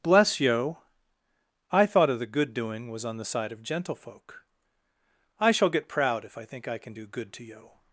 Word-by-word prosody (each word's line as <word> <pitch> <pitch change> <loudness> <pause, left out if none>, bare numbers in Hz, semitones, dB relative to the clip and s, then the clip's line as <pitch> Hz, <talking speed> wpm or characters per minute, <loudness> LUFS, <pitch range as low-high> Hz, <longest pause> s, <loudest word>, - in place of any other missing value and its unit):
"Bless 200 +5 +6
yo'! 135 +3 +1 0.9
I 200 +3 +7
thought 190 -7 +5
of' 125 -3 -1
the 120 - -4
good 140 +3 -2
doing 115 0 -6
was 115 +1 -8
on 115 -1 -6
the 110 - -9
side 110 +2 -2
of 115 -1 -13
gentlefolk. 180 - -9 0.9
I 225 +1 +6
shall 200 -4 +4
get 165 -2 -2
proud 130 -7 0
if - - -18
I 115 - -11
think 125 +2 -14
I 120 -2 -4
can 115 0 -16
do 110 0 -14
good 110 0 -10
to 120 - -13
yo'." 110 -1 -20
120 Hz, 205 wpm, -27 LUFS, 110-165 Hz, 0.9 s, I